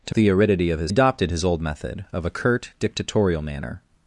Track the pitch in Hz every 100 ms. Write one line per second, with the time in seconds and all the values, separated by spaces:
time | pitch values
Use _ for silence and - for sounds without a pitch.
0 | - - 104 95 104 92 87 78 80 101
1 | 131 - 87 82 90 85 80 76 62 -
2 | - 90 82 - 123 120 - _ 104 -
3 | 98 110 98 82 76 71 - - _ _